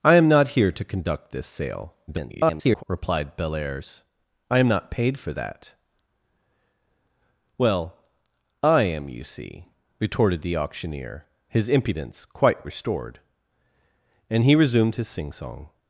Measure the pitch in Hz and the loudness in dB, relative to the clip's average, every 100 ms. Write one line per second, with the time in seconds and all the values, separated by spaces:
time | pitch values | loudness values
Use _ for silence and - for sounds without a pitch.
0 | 151 170 156 151 135 135 98 - 101 98 | 8 8 8 6 4 4 2 0 -6 -4
1 | 82 76 _ 65 - - 67 50 65 _ | -4 -6 _ -10 -10 -6 -6 -6 -12 _
2 | - 78 65 - 160 78 131 107 - 90 | -10 -8 -8 0 0 2 0 0 -2 -6
3 | - 82 73 - 80 78 73 69 - - | -2 -2 -4 -6 -4 -4 -4 -8 -10 -18
4 | _ _ _ _ _ 127 127 98 - - | _ _ _ _ _ 2 4 2 -2 -2
5 | 120 139 - 71 53 - - _ _ _ | -2 -2 -8 -8 -8 -12 -20 _ _ _
6 | _ _ _ _ _ _ _ _ _ _ | _ _ _ _ _ _ _ _ _ _
7 | _ _ _ _ _ - 120 95 82 _ | _ _ _ _ _ 0 2 2 -4 _
8 | _ _ _ _ _ _ 151 160 98 78 | _ _ _ _ _ _ 2 4 2 -2
9 | 71 60 - - 50 50 90 _ _ _ | -8 -12 -14 -14 -14 -14 -20 _ _ _
10 | 107 - 107 85 82 82 73 - 85 73 | -4 2 2 2 -2 -2 -4 -6 -10 -8
11 | 60 65 _ _ _ 117 107 135 127 78 | -10 -14 _ _ _ -2 2 0 0 -6
12 | 62 - - - 131 - 73 - - 85 | -8 -14 -20 2 2 2 -8 -8 -6 -6
13 | 58 62 _ _ _ _ _ _ _ _ | -8 -16 _ _ _ _ _ _ _ _
14 | _ _ _ 113 123 151 151 120 113 113 | _ _ _ 2 4 6 6 4 2 0
15 | 110 - 73 - 65 60 73 _ | -6 -6 -10 -10 -12 -12 -18 _